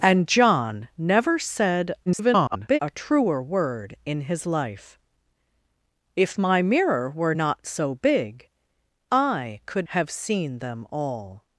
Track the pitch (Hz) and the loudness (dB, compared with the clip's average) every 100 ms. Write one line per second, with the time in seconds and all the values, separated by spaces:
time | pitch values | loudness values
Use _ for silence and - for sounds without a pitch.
0 | 185 185 170 240 240 160 113 107 113 - | 6 4 4 6 6 4 0 -8 -12 -6
1 | 165 208 269 330 - - 202 180 175 - | 2 2 2 -2 -4 0 0 0 -2 -4
2 | 180 180 226 214 139 95 104 151 147 - | -2 2 4 4 2 -4 -2 0 0 -8
3 | - 196 220 139 131 190 147 117 101 - | 0 2 2 0 -2 -2 -2 -4 -10 -12
4 | - 147 139 170 175 160 127 98 - _ | -6 -6 -4 -4 -2 -2 -4 -8 -18 _
5 | _ _ _ _ _ _ _ _ _ _ | _ _ _ _ _ _ _ _ _ _
6 | _ - 190 - 185 185 185 277 381 139 | _ 0 0 0 2 2 4 2 2 0
7 | 127 151 165 160 156 - - - 143 131 | -2 -2 0 0 0 -2 -8 -4 -4 0
8 | 277 269 110 123 _ _ _ _ _ _ | 2 2 -2 -12 _ _ _ _ _ _
9 | _ 254 277 180 120 107 - 196 170 185 | _ 0 2 -2 -6 -10 -6 -6 -2 -2
10 | 151 - - 208 151 123 123 117 113 147 | -2 -6 -4 -2 -2 -6 -8 -10 -8 -6
11 | 143 120 98 101 _ | -4 -6 -10 -16 _